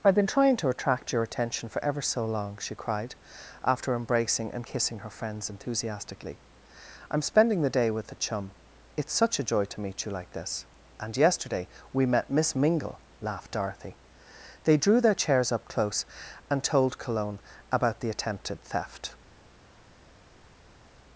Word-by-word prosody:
"I've 195 -2 +7
been 205 -1 +5
trying 275 +3 +5
to 145 -10 +1
attract 130 +1 0
your 120 - +3
attention 115 0 -3
for - - -4
ever 145 0 0
so 120 -4 0
long," 105 -2 -4
she - - -5
cried, 110 +2 -4 0.5
after 130 0 +1
embracing 115 -2 +1
and 120 -1 -7
kissing 115 -3 -1
her 110 - -10
friends 105 0 -6
enthusiastically. 105 0 -6 0.7
"I'm 150 - +1
spending 215 +1 +5
the 140 - +3
day 120 -4 +3
with 110 0 -5
a - - -9
chum. 100 -3 -3 0.4
It's 150 - -3
such 230 -7 +3
a - - -2
joy 105 -3 +2
to 100 - -10
meet 100 -2 -4
you 105 - -6
like 90 -2 -7
this!" - - -5 0.3
"And 110 +1 -6
yesterday 130 - +3 0.2
we 135 0 +3
met 125 -1 +2
Miss 155 +3 +3
Mingle," 150 +4 +1 0.2
laughed - - -6
Dorothy. - - -5 0.7
They 155 -1 +7
drew 205 - +6
their 225 -3 +6
chairs 130 -8 +3
up 115 -1 -3
close, 105 0 0 0.5
and 140 -2 +1
told 130 -3 +3
Cologne 105 -4 -3 0.3
about 115 -1 +2
the 115 - -1
attempted 105 -2 -5
theft. - - -6
120 Hz, 160 wpm, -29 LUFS, 110-145 Hz, 0.7 s, I've